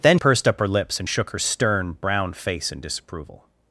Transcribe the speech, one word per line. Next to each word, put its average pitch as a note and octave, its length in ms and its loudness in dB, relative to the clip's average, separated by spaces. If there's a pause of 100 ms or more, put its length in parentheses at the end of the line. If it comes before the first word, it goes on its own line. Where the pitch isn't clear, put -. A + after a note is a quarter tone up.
Then E3 160 6
pursed C3 320 4
up A2 120 0
her G#2 80 2
lips G2 320 -2
and F#2 100 -6
shook - 240 -2
her - 60 -8
stern, G2 560 0
brown G2 400 -2
face - 380 -6
in D2 80 -12
disapproval. - 680 -12 (240)